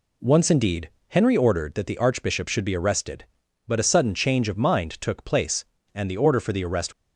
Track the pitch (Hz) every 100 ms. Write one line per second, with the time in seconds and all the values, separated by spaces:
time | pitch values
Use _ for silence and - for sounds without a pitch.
0 | _ _ 117 156 165 156 110 82 80 _
1 | _ 175 240 220 123 87 76 90 101 104
2 | 123 123 101 - 87 - 101 90 95 101
3 | - 69 - _ _ _ - 113 - 180
4 | 123 92 139 131 107 95 143 143 82 -
5 | - 98 - 139 78 - - _ _ 101
6 | 98 92 147 123 - 98 87 87 - -
7 | _